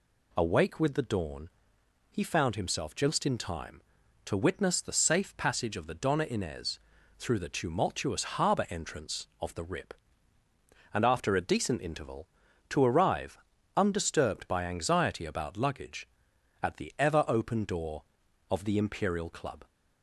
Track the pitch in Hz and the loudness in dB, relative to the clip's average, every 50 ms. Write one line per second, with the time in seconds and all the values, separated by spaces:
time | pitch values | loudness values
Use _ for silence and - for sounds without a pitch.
0 | _ _ _ _ _ _ _ - 85 85 92 127 185 202 - - 160 151 135 - | _ _ _ _ _ _ _ 0 2 4 4 4 4 2 2 0 0 0 2 0
1 | 143 - 110 92 82 73 71 69 78 - _ _ _ _ _ _ _ _ _ _ | -2 0 -2 -2 -2 -4 -6 -10 -12 -14 _ _ _ _ _ _ _ _ _ _
2 | _ _ _ - 202 - - 165 143 123 104 113 92 92 - 98 80 80 - - | _ _ _ -4 -4 0 2 2 2 2 0 -2 -4 -2 -4 -4 -4 -8 -2 0
3 | 143 139 131 - - 147 127 110 - - 87 76 60 55 - - _ _ _ _ | 0 0 0 0 0 0 0 0 -2 -4 -4 -6 -6 -10 -14 -20 _ _ _ _
4 | _ _ _ _ _ - 107 95 110 151 - - 202 180 175 - - - - - | _ _ _ _ _ -2 -2 2 2 2 2 4 0 2 2 0 -4 -2 0 2
5 | - - 156 185 196 - - - - 143 - - - 113 101 95 80 76 80 82 | 2 4 4 2 2 -2 -8 -2 -2 -2 0 0 -4 -4 -6 -6 -8 -8 -8 -2
6 | - 131 143 156 156 - 123 104 95 80 67 62 - - - - _ _ _ - | 0 2 2 2 0 -2 -2 -4 -2 -4 -6 -6 -8 -8 -8 -8 _ _ _ -20
7 | _ _ _ _ - - 123 98 87 78 - - - 87 80 92 139 180 - - | _ _ _ _ 0 0 0 0 0 -4 -6 -6 -6 -4 0 0 0 0 -2 -2
8 | - 147 98 - - - - - 160 202 208 - 98 - 90 82 78 - - - | -4 -2 -2 -2 -4 -6 0 2 2 4 4 2 0 -4 -4 -8 -8 -8 -10 -12
9 | 78 - - - - _ _ _ - 82 - 87 85 85 92 73 - _ - _ | -10 -8 -10 -10 -10 _ _ _ -8 -8 -6 -8 -8 -6 -8 -8 -8 _ -18 _
10 | _ _ _ _ _ _ _ _ _ _ _ _ _ _ _ _ - _ - 104 | _ _ _ _ _ _ _ _ _ _ _ _ _ _ _ _ -20 _ 0 2
11 | 110 120 127 120 - - 98 92 87 - 185 226 - - 127 98 92 82 80 - | 4 4 4 4 2 2 2 2 2 2 0 0 2 0 -2 -2 -2 -8 -8 -8
12 | 73 67 67 69 78 _ _ _ _ _ _ _ _ _ - 151 131 123 120 160 | -10 -10 -12 -12 -14 _ _ _ _ _ _ _ _ _ 2 4 4 6 6 4
13 | 190 165 101 73 67 - - - _ _ _ _ _ _ _ 170 196 208 190 202 | 4 4 2 -2 -4 -10 -14 -20 _ _ _ _ _ _ _ 4 4 4 2 2
14 | - - - - 135 107 87 - - _ 95 90 90 87 90 87 - - 165 180 | -2 2 4 4 4 4 2 -2 -4 _ 0 0 0 -2 -4 -4 0 2 2 2
15 | 160 110 - - 85 78 78 82 78 73 95 101 127 143 131 - - 73 - - | 2 0 -2 -4 -8 -6 -4 -6 -6 -6 -4 -2 -2 -2 -2 -4 -12 -12 -12 -16
16 | - _ _ _ _ _ _ _ _ _ _ _ - 87 - - - 76 - - | -16 _ _ _ _ _ _ _ _ _ _ _ -4 -4 -2 -4 -10 -10 0 2
17 | 139 151 147 151 - - 131 113 110 - 120 113 104 - 92 85 82 78 78 73 | 2 4 4 4 4 4 2 2 2 0 -2 -2 0 -2 -2 -4 -4 -4 -8 -10
18 | _ _ _ _ _ _ _ _ _ _ 95 90 98 107 101 104 104 101 - - | _ _ _ _ _ _ _ _ _ _ -2 -2 0 0 2 2 2 0 -2 -2
19 | 107 95 87 85 82 85 - - - 73 - - - _ _ _ _ _ _ _ | -2 -2 0 -2 -4 -6 -10 -10 -10 -10 -12 -12 -20 _ _ _ _ _ _ _